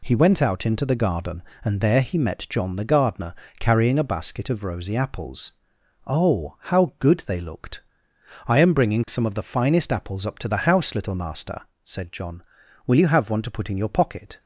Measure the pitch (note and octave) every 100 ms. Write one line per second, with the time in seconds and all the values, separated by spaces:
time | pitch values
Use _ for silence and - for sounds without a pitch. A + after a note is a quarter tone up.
0 | - A#2 E3+ G3+ B2+ F#2+ A#2 A2 C3 B2
1 | G#2 E2+ F2 E2+ - - A2 G2+ G#2+ B2
2 | B2+ F3 A2+ F2 - - F#2 F#2 A2 D3
3 | B2+ - E2+ - - - A#2+ A2+ A#2 C#3
4 | C#3 E2+ - - - A2 G2 F2 F2+ A2+
5 | C3+ - C#2 B1+ - _ _ _ _ _
6 | - C#3+ F3+ G#2+ D2 _ - F3+ F#3 _
7 | C3+ B2 - F2 E2+ D#2+ - - _ _
8 | _ _ _ - - A#2+ F3+ C#3+ A2+ A2
9 | A#2 - A2+ G2+ - B2+ B2+ E3+ - A2+
10 | - F#2+ G2+ - A2 G2+ - F#3 - A2+
11 | G2+ F#2+ E2+ D#2+ - - - _ - -
12 | F2 - F2 F2 _ _ _ _ - B2+
13 | F3 D#3 G#2+ A2 A2 - G#2 F#2+ G#2+ -
14 | F3 - - -